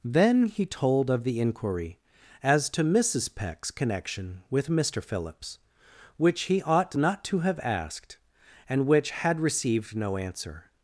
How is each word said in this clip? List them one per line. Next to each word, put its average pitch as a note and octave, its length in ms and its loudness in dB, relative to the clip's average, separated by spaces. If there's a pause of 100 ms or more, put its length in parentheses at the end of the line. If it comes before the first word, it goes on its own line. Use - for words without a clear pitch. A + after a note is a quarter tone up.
Then A3 440 4
he G3+ 180 -2
told C3+ 460 2
of A#2+ 120 0
the A#2+ 160 -2
inquiry G2 600 -2 (420)
as C#3+ 300 2
to E3 120 0
Missus E3+ 460 2
Peck's - 400 -8
connection F#2 800 -6
with C#3 180 -2
Mister D#3+ 320 0
Phillips, - 600 -8 (580)
which E3 260 2
he F#3 200 0
ought E3 340 0
not D#3+ 300 0
to F#3+ 140 0
have E3+ 200 0
asked, F2+ 580 -6 (520)
and C3+ 180 2
which D3 220 4
had E3 320 -2
received A2+ 560 -2
no G2+ 180 -2
answer. F2+ 560 -8 (120)